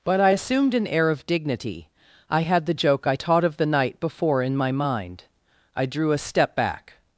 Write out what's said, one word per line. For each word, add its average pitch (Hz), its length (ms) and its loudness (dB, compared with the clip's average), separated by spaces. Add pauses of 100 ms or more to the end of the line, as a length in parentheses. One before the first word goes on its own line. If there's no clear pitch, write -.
But 185 160 0
I 196 120 6
assumed 262 460 2
an 220 120 0
air 160 220 2
of 151 180 -4
dignity. 127 640 -4 (400)
I 156 140 0
had 165 220 2
the 175 80 -2
joke 143 340 0
I 135 80 2
taught 165 320 2
of 160 120 0
the 156 100 0
night 143 340 0
before 151 420 0
in 135 140 -2
my 131 160 0
mind. 120 520 -4 (500)
I 131 120 -2
drew 151 260 -2
a 147 60 2
step - 400 0
back. - 380 -4 (240)